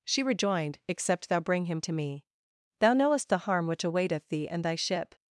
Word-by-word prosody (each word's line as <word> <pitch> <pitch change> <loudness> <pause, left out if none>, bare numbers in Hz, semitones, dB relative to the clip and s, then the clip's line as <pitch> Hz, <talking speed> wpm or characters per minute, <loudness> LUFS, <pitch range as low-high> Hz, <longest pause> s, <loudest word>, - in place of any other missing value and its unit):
She 275 - +2
rejoined, 190 - 0
"Except 180 0 -1
thou 175 - +3
bring 180 +1 0
him 165 -2 -4
to 170 - -4
me, 145 -3 -5 0.5
thou 220 +2 +7
knowest 280 0 +3
the 195 - +3
harm 180 -2 0
which 165 0 -2
awaiteth 170 -3 -1
thee 150 -2 -3
and 170 0 -5
thy 165 0 0
ship." 165 - -2
175 Hz, 200 wpm, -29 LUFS, 165-195 Hz, 0.5 s, thou